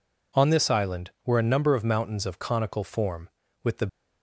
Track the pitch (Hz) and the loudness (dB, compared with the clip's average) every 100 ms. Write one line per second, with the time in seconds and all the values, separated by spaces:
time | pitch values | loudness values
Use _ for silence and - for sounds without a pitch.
0 | _ _ _ - 143 160 - 113 98 90 | _ _ _ 2 4 4 2 0 0 -4
1 | 90 _ - 120 113 135 147 127 113 110 | -8 _ 0 2 2 2 2 2 2 0
2 | 101 107 95 90 - 117 110 110 101 - | -2 -4 -6 -8 -4 -2 -2 -4 -4 -2
3 | 104 85 85 _ _ _ 120 - 101 _ | -2 -4 -12 _ _ _ -6 -4 -6 _
4 | _ _ | _ _